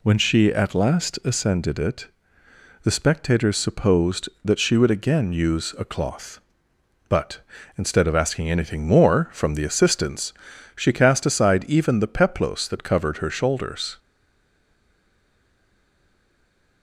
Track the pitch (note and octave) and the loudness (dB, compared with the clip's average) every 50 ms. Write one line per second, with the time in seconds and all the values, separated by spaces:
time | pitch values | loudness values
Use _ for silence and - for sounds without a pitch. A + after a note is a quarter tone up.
0 | _ A2 G#2 G#2+ - - - A2+ G#2+ G#2 - G#2 G2+ - - F#2 G2 B2 E3 F3 | _ 2 2 2 2 2 4 4 4 4 4 0 -2 0 0 0 2 2 2 0
1 | - - - - - C3+ A#2+ - - A2 F#2 F2+ D#2+ D#2+ C#2+ - D2+ F#2 - - | -2 -4 -8 -6 -6 -4 -4 -2 0 0 0 0 -2 -4 -4 -2 -4 -4 -4 -8
2 | - _ _ _ _ _ _ _ _ _ _ _ - - - _ _ A#2 - - | -16 _ _ _ _ _ _ _ _ _ _ _ -20 -20 -20 _ _ -4 -4 0
3 | - C#3+ D#3+ - - - B2 A2+ A#2 G#2+ G2+ - - A2 - - - G2+ F#2 E2+ | 0 0 0 0 0 0 0 2 2 0 0 0 -4 -4 -6 0 2 4 4 4
4 | E2+ F2 F#2 - - - _ _ - G#2 G#2 - - - A#2+ A2+ A#2+ A#2 A2 G2 | 4 0 -2 -4 -10 -12 _ _ -2 -2 0 0 0 0 4 4 4 4 2 0
5 | - B2 D3+ D#3+ A2+ F2+ F2 E2 E2 E2 D#2+ D#2+ - - - - - _ - - | 0 -2 0 0 0 -2 -2 0 0 0 0 -2 -4 -8 -10 -10 -12 _ -6 -6
6 | D#2 B1+ - - - - - - _ _ _ _ _ _ _ _ _ _ _ _ | -6 -6 -8 -12 -18 -20 -20 -20 _ _ _ _ _ _ _ _ _ _ _ _
7 | _ _ G2+ D#2+ - - - - _ _ - - - - _ - F#2+ - - - | _ _ -2 -2 0 -4 -16 -20 _ _ -20 -20 -20 -16 _ -8 -8 0 2 2
8 | E2+ D#2+ D#2 D#2+ D#2 - - - E2 D#2+ E2+ F2 D#2+ - - D#2 D2+ D#2+ G#2+ E3 | 2 4 2 0 0 0 -4 -6 -4 -2 -2 -2 -2 -4 -6 -6 0 4 6 6
9 | E3 F2+ E2+ D3 E3 - - - - D#2 D2+ D2+ D2 D2 - - F3+ F3 - - | 6 6 4 2 0 -2 -4 -4 -2 -2 -2 -2 -4 -4 0 2 2 2 2 -2
10 | E2+ C#2+ C#2 - - - _ _ - - - - - - _ - - C#3 B2 - | -4 -6 -6 -8 -12 -12 _ _ -20 -20 -20 -20 -20 -20 _ -2 -2 -2 2 4
11 | C3 C3 C3+ - - D3 - - A#2 G2+ F#2+ F#2+ - - D3 D#3+ D#3 - B2+ G#2 | 4 4 4 2 -2 -2 0 2 2 4 4 2 0 0 0 0 2 2 0 0
12 | G#2 - - - F3+ F3+ - - F2 B1+ G1+ - - - - - - - F#2+ F2 | -2 -2 0 0 0 0 0 -4 -4 -4 -4 -8 -8 -8 -8 -10 -4 -2 -2 0
13 | E2+ D#2 D#2 - E2+ D#2 - - B2 C3 C3+ B2 F2+ - - - - - - _ | 0 -2 -4 -4 -8 -8 -6 -4 -4 -4 -2 -4 -8 -10 -10 -10 -12 -12 -12 _
14 | _ _ _ _ _ _ _ _ _ _ _ _ _ _ _ _ _ _ _ _ | _ _ _ _ _ _ _ _ _ _ _ _ _ _ _ _ _ _ _ _
15 | _ _ _ _ _ _ _ _ _ _ _ _ _ _ _ _ _ _ _ _ | _ _ _ _ _ _ _ _ _ _ _ _ _ _ _ _ _ _ _ _
16 | _ _ _ _ _ _ _ _ _ _ _ _ _ _ _ _ | _ _ _ _ _ _ _ _ _ _ _ _ _ _ _ _